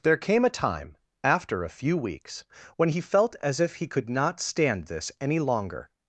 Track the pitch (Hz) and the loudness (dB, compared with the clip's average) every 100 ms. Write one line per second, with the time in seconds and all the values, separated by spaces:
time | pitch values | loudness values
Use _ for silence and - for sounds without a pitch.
0 | 160 156 - 226 247 - 127 80 76 - | 4 2 2 2 2 0 -2 -2 -10 -18
1 | _ _ 135 175 - 95 85 - 135 175 | _ _ 2 2 0 -4 -4 -4 -2 -2
2 | 110 76 - - - - - - 165 165 | -2 -6 -12 -16 -18 -20 -20 0 0 0
3 | - 196 233 - 143 131 170 - 160 139 | 2 2 2 0 -4 0 -2 -2 -4 -2
4 | 113 127 147 175 - - 147 98 76 80 | -2 0 0 -2 -6 2 2 0 -4 -8
5 | - - 139 160 135 117 95 64 - _ | -10 -6 -2 0 2 0 -2 -10 -12 _